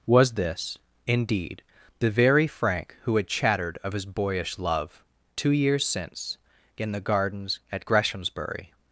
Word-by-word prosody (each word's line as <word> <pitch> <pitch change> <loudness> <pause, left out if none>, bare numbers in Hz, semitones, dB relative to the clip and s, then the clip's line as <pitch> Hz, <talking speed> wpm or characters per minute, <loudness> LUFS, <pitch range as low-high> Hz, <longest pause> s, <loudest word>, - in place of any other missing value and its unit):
Was 125 +2 +8
this, 90 -7 -4 0.3
indeed, 110 -8 0 0.4
the 115 - +3
very 130 +8 +6
Frank 100 - -2
who 110 - +1
had 100 -4 +1
chattered 90 -6 +1
of 95 - -4
his 100 -2 -4
boyish 95 -2 -3
love, - - -3 0.3
two 145 - +2
years 140 -1 +3
since, 90 - -3 0.4
in 110 -1 -4
the 100 - -4
gardens 100 -1 -1
at 95 - -6
Greshamsbury? 105 -4 0
105 Hz, 140 wpm, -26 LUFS, 95-120 Hz, 0.4 s, Was